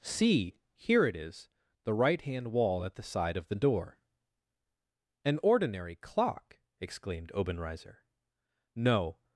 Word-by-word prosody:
See! 160 - +2 0.2
here 235 0 +5
it 110 - -1
is, 80 0 -12 0.4
the 110 - -1
right 130 +9 +4
hand 130 -4 -6
wall 110 -7 +2
at 95 +1 -8
the - - -13
side 85 +2 -2
of 85 -3 -7
the 105 - -4
door.'' 140 +7 0 1.2
An 145 +1 +1
ordinary 100 - +3
clock,' - - -3 0.2
exclaimed 85 -4 -9
Obenreizer.' 85 -4 -6 0.7
No 115 -8 +2
100 Hz, 130 wpm, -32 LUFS, 85-130 Hz, 1.2 s, here